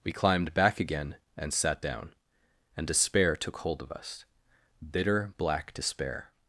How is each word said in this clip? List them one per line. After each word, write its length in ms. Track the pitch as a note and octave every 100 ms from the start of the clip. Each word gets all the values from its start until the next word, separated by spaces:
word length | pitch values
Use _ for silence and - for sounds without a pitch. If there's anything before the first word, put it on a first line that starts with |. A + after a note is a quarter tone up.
We 80 | G2+
climbed 420 | - G2 F#2 E2+
back 260 | - G2+ -
again 360 | E2+ D2+ D2 - _ -
and 160 | D2+
sat 280 | - E2 D2+
down, 300 | D2 A#1 - _ _ _ _ _ _ -
and 100 | D#2+
despair 480 | D#2+ - G2+ F2 D2+
took 220 | - -
hold 240 | E2 -
of 100 | C#2
us, 320 | - - - - _ _ _ _ _
bitter, 520 | D#2 F2+ F#2+ G#2 G2+ -
black 360 | E2+ D2+ -
despair. 580 | - - - C2+ A#1 - _